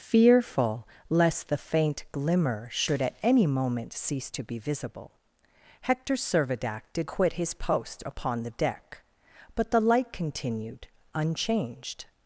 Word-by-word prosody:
Fearful 225 - +5 0.2
lest 165 0 +3
the 145 - 0
faint 155 0 0
glimmer 140 -7 0
should 140 +1 +1
at 130 - -1
any 235 -3 +6
moment 130 -4 -1
cease 135 -4 -3
to 135 - -5
be 115 +1 -7
visible, 145 +6 -6 0.7
Hector 255 +2 0
Servadac 130 - 0
did 165 -1 -4
quit 180 -4 +1
his 170 0 -3
post - - -3
upon 120 -2 -4
the 120 0 -7
deck; - - -4 0.5
but 225 -1 -1
the 230 - +5
light 235 +2 +3
continued 125 -9 -5 0.3
unchanged. 160 - -2
155 Hz, 130 wpm, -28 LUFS, -, 0.7 s, any